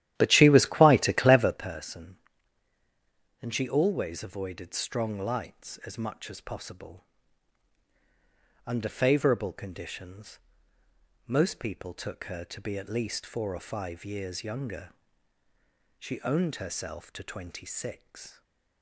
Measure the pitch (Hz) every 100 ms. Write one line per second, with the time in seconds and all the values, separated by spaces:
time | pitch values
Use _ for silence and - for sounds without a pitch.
0 | _ _ - - 147 139 - - 127 127
1 | - - 127 131 104 - 101 82 - 87
2 | 82 92 _ _ _ _ _ _ _ _
3 | _ _ _ _ 120 - 127 135 190 160
4 | 87 87 101 98 95 87 87 - - 123
5 | 113 101 101 120 82 _ - - - 107
6 | 110 - - - - 104 - 92 82 92
7 | _ _ _ _ _ _ _ _ _ _
8 | _ _ _ _ _ _ - 123 107 -
9 | 131 143 139 117 101 - 98 87 87 -
10 | 90 95 110 - _ _ _ _ _ _
11 | _ _ - 131 185 - 113 90 90 -
12 | - 87 - 90 87 - 104 98 95 113
13 | 107 - - 120 104 87 - 107 92 85
14 | 101 101 92 85 107 120 135 85 87 _
15 | _ _ _ _ _ _ _ _ _ _
16 | - 127 120 156 175 - 95 - 80 82
17 | - - 92 101 90 - - - 123 -
18 | _ - - - _ _ _ _